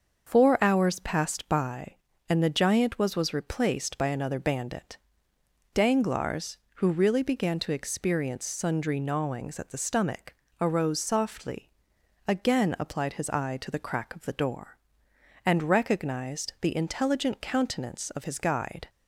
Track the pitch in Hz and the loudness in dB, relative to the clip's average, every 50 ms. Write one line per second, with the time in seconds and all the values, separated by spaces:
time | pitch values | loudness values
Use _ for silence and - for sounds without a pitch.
0 | _ _ _ _ _ - - 233 254 269 269 - - 202 196 190 185 185 180 - | _ _ _ _ _ 2 6 6 8 8 6 6 4 4 6 6 4 4 2 -2
1 | _ - - 160 156 - - - - _ 160 151 135 127 123 127 143 - _ _ | _ -2 0 0 0 0 -4 -8 -2 _ 0 0 0 -2 -6 -10 -12 -14 _ _
2 | _ _ _ _ _ - 170 165 165 160 151 - 180 185 208 233 247 233 - - | _ _ _ _ _ 0 2 4 4 2 4 4 4 4 6 4 4 2 0 0
3 | 208 202 - 175 160 - - 147 - _ - - 247 196 131 135 - - - - | -2 0 0 -2 -2 -2 -2 -6 -6 _ -2 0 0 0 0 -2 -6 -8 -4 -2
4 | 139 139 143 139 139 131 135 131 131 151 139 127 123 123 131 - _ _ - _ | -2 -2 0 -2 -2 -2 -4 -2 0 -2 -2 -2 -4 -8 -10 -12 _ _ -20 _
5 | _ _ _ _ _ _ _ _ _ _ _ _ _ _ _ 190 202 240 262 269 | _ _ _ _ _ _ _ _ _ _ _ _ _ _ _ 2 4 4 4 4
6 | 226 170 127 - 69 - - - - - - _ _ _ _ - 196 185 165 165 | 2 2 0 0 -2 -2 -4 -6 -6 -10 -14 _ _ _ _ 0 2 2 4 4
7 | 190 208 226 262 262 277 269 - 202 175 170 165 - - 151 139 - - - - | 4 4 4 2 0 0 -2 0 0 -2 0 -2 -2 -2 -4 -4 -4 -8 -8 -2
8 | - 185 175 160 143 131 127 - - - - - - 170 160 160 151 156 143 139 | 0 0 0 2 0 -2 -4 -6 -8 -8 -6 -4 -2 0 0 0 0 0 -2 -2
9 | 139 139 143 151 156 143 131 120 - - 143 - - _ - - - - - 226 | -2 -2 -2 -2 -2 -4 -4 -6 -8 -10 -10 -12 -12 _ -8 -6 -6 0 0 2
10 | 202 147 - - _ - _ _ _ _ _ _ 175 170 160 165 160 156 156 - | 2 0 -2 -6 _ -20 _ _ _ _ _ _ 0 0 2 2 2 2 0 -2
11 | - - 226 220 220 214 - - - - - - _ _ _ _ _ _ _ _ | -2 0 0 0 0 -2 -6 -10 -8 -8 -8 -8 _ _ _ _ _ _ _ _
12 | _ _ _ _ _ - 202 185 _ 247 254 262 220 165 - - 156 - - 156 | _ _ _ _ _ -2 -2 0 _ 2 4 4 4 2 0 -2 -6 -6 -2 -4
13 | 143 139 - - 151 - - 147 135 131 131 131 - - - 147 - - - 120 | -4 -2 -4 -6 -4 -2 -2 -2 -2 -2 -6 -6 -8 -8 -8 -8 -6 -4 -4 -6
14 | 120 _ - 165 - - 131 - 147 131 123 - - - - _ _ _ _ _ | -6 _ -16 -10 -8 -8 -4 -2 -2 -2 -2 -8 -14 -18 -20 _ _ _ _ _
15 | _ _ _ _ _ _ _ - _ - 175 165 156 151 180 220 233 - 220 185 | _ _ _ _ _ _ _ -2 _ 2 2 2 4 4 4 2 4 2 0 0
16 | - 143 131 127 127 127 143 - - - - _ - 165 - 160 165 160 - - | 0 -4 -4 -4 -6 -6 -8 -8 -8 -10 -8 _ -2 -2 0 0 -2 -2 -2 -2
17 | 262 269 285 269 - 262 214 _ - - - 262 262 247 - - 127 120 - - | 0 0 0 0 0 -2 -2 _ -6 -2 0 0 0 0 -2 -8 -8 -8 -8 -10
18 | - - - 143 - 156 139 - - 170 147 123 - - - - - - _ _ | -10 -8 -8 -8 -8 -8 -8 -2 -2 0 0 0 -4 -6 -10 -12 -14 -16 _ _
19 | _ | _